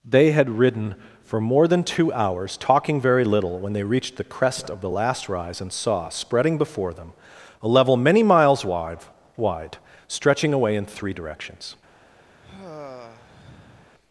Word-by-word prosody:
They 145 +4 +6
had 135 -7 +1
ridden 110 -5 +1 0.3
for 110 - -4
more 130 +9 +4
than 175 0 +2
two 170 -1 0
hours, 95 -4 -3
talking 145 +2 +1
very 125 -1 +3
little, 105 -5 -1
when 100 +2 -7
they 105 -1 -3
reached 125 +4 -3
the - - -6
crest 130 0 -3
of 105 - -11
the 95 - -6
last 115 +8 -3
rise 90 -1 -7
and 95 -1 -11
saw, - - -3
spreading 150 +7 -1
before 145 - -4
them, 85 -2 -19 0.5
a 110 - -6
level 130 +2 +5
many 215 - +5
miles 155 - +5
wide 85 -3 -6 0.4
wide, - - -5 0.3
stretching 145 +2 +1
away 120 -6 +1
in 100 -1 -4
three 105 -2 -9
directions. 80 -4 -13
120 Hz, 155 wpm, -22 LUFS, 95-140 Hz, 0.5 s, They